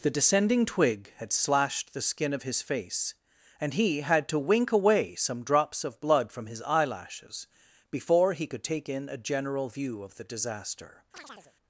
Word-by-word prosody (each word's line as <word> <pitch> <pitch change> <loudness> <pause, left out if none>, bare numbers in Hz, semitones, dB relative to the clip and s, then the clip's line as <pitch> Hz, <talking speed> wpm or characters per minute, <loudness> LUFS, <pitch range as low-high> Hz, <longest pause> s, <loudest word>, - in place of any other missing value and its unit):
The 150 - +1
descending 200 - +5
twig 115 - 0
had 115 -3 -12
slashed 140 -1 +2
the 140 - -7
skin 150 +1 0
of 140 - -4
his 125 -4 -1
face, - - -2 0.5
and 150 -1 -4
he 190 -9 +1
had 155 -1 +2
to 155 -2 0
wink 220 - +2
away 210 -1 +4
some 120 -2 -2
drops 145 +4 +2
of - - -8
blood 150 -7 +3
from 120 -3 -11
his 115 0 -11
eyelashes 155 -5 -2 0.5
before 175 +3 +3
he 160 -3 -6
could - - -9
take 155 -2 -4
in 140 0 -6
a - - -8
general 135 +2 -3
view 120 -3 -7
of 100 0 -15
the - - -13
disaster. 110 -3 -6
140 Hz, 175 wpm, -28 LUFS, 125-160 Hz, 0.5 s, descending